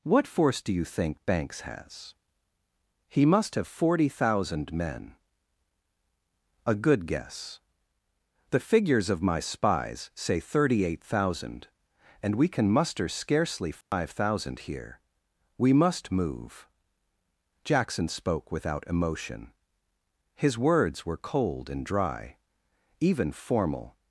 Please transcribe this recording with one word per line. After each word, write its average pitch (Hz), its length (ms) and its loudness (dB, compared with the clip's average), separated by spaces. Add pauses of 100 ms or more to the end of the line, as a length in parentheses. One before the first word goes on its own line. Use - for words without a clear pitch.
"What 190 220 4
force - 380 2
do 104 100 -2
you 87 100 0
think 78 440 -4
Banks 85 340 -2
has?" - 540 -16 (920)
"He - 160 2
must 190 300 4
have - 140 -2
forty 165 420 2
thousand 95 640 -2
men." 67 420 -6 (1500)
"A 117 80 2
good 107 320 2
guess. - 540 -8 (920)
The 139 100 2
figures 135 520 4
of 85 100 0
my 87 180 2
spies 64 760 -2
say - 240 -2
thirty 127 460 2
eight 82 180 -4
thousand, 90 640 -4 (520)
and 104 140 0
we 131 140 2
can 120 200 2
muster 107 400 2
scarcely 143 640 -2
five 85 380 -4
thousand 104 520 -4
here. 60 400 -12 (580)
We 127 120 6
must 165 400 4
move." 73 560 -4 (960)
Jackson 117 440 0
spoke - 440 -4
without 76 360 -4
emotion. 80 680 -4 (800)
His 135 240 0
words 123 480 2
were 82 240 -6
cold 78 400 -2
and 69 160 -6
dry, 67 520 -4 (600)
even 139 320 2
formal. 71 640 -2 (160)